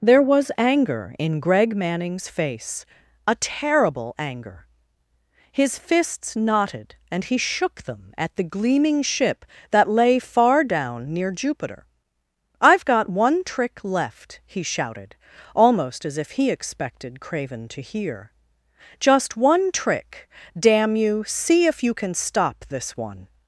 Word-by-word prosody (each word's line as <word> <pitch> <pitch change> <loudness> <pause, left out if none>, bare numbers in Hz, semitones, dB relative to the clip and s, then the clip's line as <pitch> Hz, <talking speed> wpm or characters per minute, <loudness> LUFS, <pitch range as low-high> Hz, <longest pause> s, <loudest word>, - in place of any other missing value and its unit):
There 250 +5 +8
was 280 0 +3
anger 240 - +1
in 155 0 -2
Greg 195 +8 +3
Manning's 175 0 -4
face... 135 -10 -6 0.4
a - - +3
terrible 160 - 0
anger. 120 - -10 0.9
His 275 -2 +1
fists 335 -6 -1
knotted 210 - -1 0.2
and 180 +2 -4
he 255 - -1
shook 360 +9 -2
them 100 -6 -13
at 160 +1 -5
the 190 -4 -4
gleaming 280 - +1
ship - - 0 0.2
that 210 -2 +5
lay 235 +4 +4
far 250 +4 +4
down 140 - -4
near 185 +3 -3
Jupiter. 275 +11 -6 0.7
"I've 370 - +8
got 220 -7 +1
one 255 - +3
trick 245 -10 -5
left," 185 -4 -6
he 190 -2 -7
shouted, 110 -9 -6 0.4
almost 220 - +4
as 155 -2 -7
if 155 -1 -6
he 270 -1 0
expected 130 - -7
Craven 135 -9 -8
to 125 +5 -12
hear. 210 +9 -8 0.7
"Just 270 -4 +4
one 330 +10 +4
trick. - - -3 0.3
Damn 220 +2 +4
you, 215 -1 0
see 340 0 +3
if 310 -4 -1
you 240 -1 +1
can 200 -6 -6
stop - - -1
this 130 -5 -7
one!" 100 -5 -11
210 Hz, 140 wpm, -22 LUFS, -, 0.9 s, There